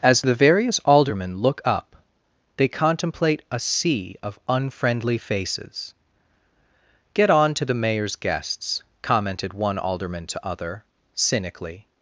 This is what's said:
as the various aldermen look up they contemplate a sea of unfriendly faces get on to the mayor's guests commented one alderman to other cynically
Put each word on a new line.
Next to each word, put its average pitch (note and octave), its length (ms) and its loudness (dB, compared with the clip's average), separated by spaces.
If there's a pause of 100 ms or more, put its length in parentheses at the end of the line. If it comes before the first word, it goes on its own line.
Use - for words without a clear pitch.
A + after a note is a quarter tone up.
as B2+ 180 6
the B2+ 120 2
various E3+ 460 4
aldermen G#2 580 4
look A#2 260 0
up - 320 -2 (600)
they C#3 100 2
contemplate D#3+ 760 -2 (100)
a B2 80 -4
sea G#2 680 -4
of G#2 240 -8
unfriendly A#2+ 720 -2
faces - 760 -6 (1200)
get G3+ 160 4
on D3+ 260 6
to C#3+ 100 -2
the B2+ 80 0
mayor's A2 420 0
guests - 680 -4 (200)
commented G2 520 -2
one G2+ 240 -2
alderman F2 500 -4
to - 180 -8
other F2+ 380 -8 (320)
cynically F#2 720 -6 (140)